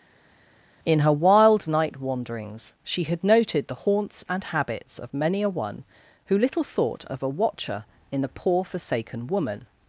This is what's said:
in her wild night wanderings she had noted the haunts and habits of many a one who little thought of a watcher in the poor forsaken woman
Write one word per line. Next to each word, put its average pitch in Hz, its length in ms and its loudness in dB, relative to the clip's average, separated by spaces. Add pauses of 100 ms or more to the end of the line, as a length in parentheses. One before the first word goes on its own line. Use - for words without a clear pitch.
(840)
in 160 160 4
her 151 120 4
wild 208 560 6
night 156 320 0
wanderings 117 800 -6
she - 220 -4
had 165 180 -4
noted 202 460 2
the - 180 -8
haunts 202 460 -2
and 190 140 -4
habits - 540 -4
of - 140 -10
many 165 300 -2
a 208 80 0
one 120 340 -6 (440)
who 196 100 2
little 269 260 0
thought - 420 -2
of - 160 -8
a 135 60 -2
watcher 139 560 -4 (260)
in 135 120 -2
the 135 80 -4
poor 185 340 0
forsaken 120 640 -4
woman 135 380 -2 (220)